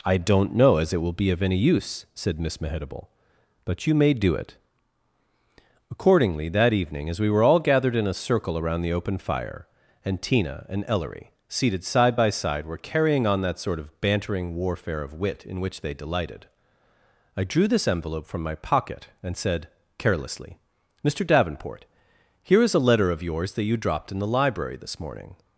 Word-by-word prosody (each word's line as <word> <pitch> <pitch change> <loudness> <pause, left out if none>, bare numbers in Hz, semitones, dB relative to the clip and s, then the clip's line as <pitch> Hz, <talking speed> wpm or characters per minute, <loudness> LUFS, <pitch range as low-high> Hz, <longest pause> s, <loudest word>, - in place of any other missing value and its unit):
"I 95 -1 +3
don't 100 +2 +2
know 130 -1 +7
as 80 +3 -1
it 85 - 0
will 85 +1 -2
be 100 +2 0
of 90 0 -1
any 95 -1 +1
use," - - +1
said 75 - -3
Miss 80 -2 -4
Mehitable, 80 -3 -8 0.6
'but 90 - -5
you 155 - +3
may 145 -1 +5
do 100 - +1
it." - - -8 1.3
Accordingly, 100 - +3
that 110 +6 +4
evening, 75 -6 -3
as 85 - -5
we 105 0 +1
were 105 +1 +4
all 170 - +7
gathered 130 -5 +3
in 110 -3 +1
a 95 - -1
circle 80 - -1
around 80 +1 -2
the 85 0 -2
open 85 +3 -3
fire, 65 -8 -6 0.4
and 95 -2 -4
Tina 120 -3 -1
and 100 +1 -5
Ellery, - - -4 0.2
seated 95 -2 0
side 120 +4 +4
by 115 -3 +4
side, 75 -6 -2
were 80 +1 -9
carrying 150 - +1
on 100 -1 +2
that 90 -2 -3
sort 85 -2 -3
of 80 +1 -15
bantering 100 -4 -1
warfare 90 -3 -4
of 70 +2 -12
wit 95 +4 -5
in 95 -1 -8
which 95 0 -6
they 75 - -6
delighted, 80 +4 -7 0.9
I 95 - -2
drew 170 - +2
this 230 -2 +2
envelope 80 -4 -3
from 85 - -7
my 80 -1 -5
pocket 80 - -2 0.2
and 90 +1 -7
said, 85 -4 -3 0.3
carelessly, - - -3 0.4
"Mister - - +1
Davenport, - - +1 0.6
here 200 +5 +6
is 220 -5 +3
a - - +7
letter 115 - +4
of 85 0 -5
yours 85 +2 -4
that 110 - -3
you 115 +3 0
dropped 110 - -3
in 95 - -5
the 100 - -2
library 130 -2 0
this - - -7
morning." - - -12
95 Hz, 190 wpm, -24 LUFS, 85-110 Hz, 1.3 s, know